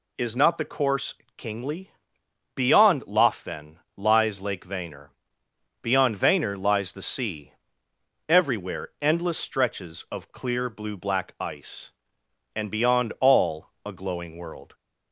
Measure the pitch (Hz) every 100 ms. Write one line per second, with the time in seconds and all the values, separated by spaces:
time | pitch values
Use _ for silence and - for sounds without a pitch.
0 | _ - 120 113 151 170 151 - 139 135
1 | - - _ - 113 107 131 165 190 _
2 | _ _ _ _ _ - 127 160 214 147
3 | 107 107 117 - - 80 76 80 _ -
4 | 104 110 110 95 98 98 87 95 85 71
5 | 71 _ _ _ _ _ _ _ 117 131
6 | 131 101 135 185 110 101 98 101 95 98
7 | - - 117 78 71 _ _ _ _ _
8 | _ _ - 175 147 113 90 80 80 _
9 | 147 170 175 160 - 135 123 - 87 80
10 | - 104 - - 127 123 127 107 107 101
11 | 98 95 87 _ 87 76 - - - _
12 | _ _ _ _ _ 110 107 107 120 123
13 | 117 - 131 123 87 78 - _ 107 90
14 | 95 87 85 85 85 73 71 - _ _
15 | _